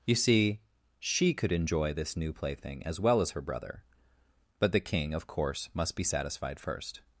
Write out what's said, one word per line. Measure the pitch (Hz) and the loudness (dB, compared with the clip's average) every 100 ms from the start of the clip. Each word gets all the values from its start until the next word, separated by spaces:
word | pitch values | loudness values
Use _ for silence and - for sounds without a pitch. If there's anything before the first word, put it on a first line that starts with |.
You | - | 2
see, | 117 - 113 104 104 _ _ _ _ | 2 6 6 4 0 _ _ _ _
she | - - 180 | -4 2 2
could | 147 98 | 2 0
enjoy | 85 82 82 76 | 2 2 2 0
this | 76 78 - | -2 -4 -2
new | 80 | -4
plaything | 78 73 71 - 69 | -4 -6 -6 -8 -8
as | - 85 | -8 0
well | 110 120 | 2 4
as | 85 | 2
her | 73 | -2
brother; | 69 60 - - _ _ _ _ _ _ _ _ | -6 -6 -8 -14 _ _ _ _ _ _ _ _
but | 104 | 2
the | 101 | 2
king, | - 90 76 | 2 -2 0
of | 78 - | -4 -4
course, | - 71 71 - | -2 -2 -2 -6
must | - 85 | -4 -2
be | - | -2
satisfied | 85 71 71 - 69 71 | -2 -2 -4 -6 -8 -6
first. | - 62 - - _ _ | -6 -6 -10 -16 _ _